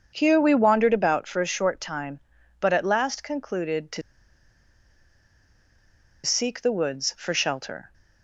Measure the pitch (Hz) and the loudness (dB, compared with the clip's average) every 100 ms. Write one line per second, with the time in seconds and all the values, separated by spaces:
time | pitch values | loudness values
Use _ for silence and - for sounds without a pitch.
0 | _ - 302 320 294 277 214 220 226 220 | _ 0 4 6 6 6 6 4 4 4
1 | 180 156 - 180 175 - 190 - - 151 | 2 0 -2 -4 -2 0 -2 -2 -8 -8
2 | 143 143 _ _ _ _ 196 180 185 214 | -8 -12 _ _ _ _ 0 2 2 0
3 | 262 - - 294 - 190 160 156 156 - | 0 -6 -8 -8 -6 -6 -2 -4 -6 -12
4 | - _ _ _ _ _ _ _ _ _ | -12 _ _ _ _ _ _ _ _ _
5 | _ _ _ _ _ _ _ _ _ _ | _ _ _ _ _ _ _ _ _ _
6 | _ _ - - 247 233 247 208 151 135 | _ _ -4 -2 -4 -2 -2 0 -2 -4
7 | - - - 165 156 135 - - - _ | -8 -6 -4 -2 -2 -4 -8 -14 -16 _
8 | _ _ | _ _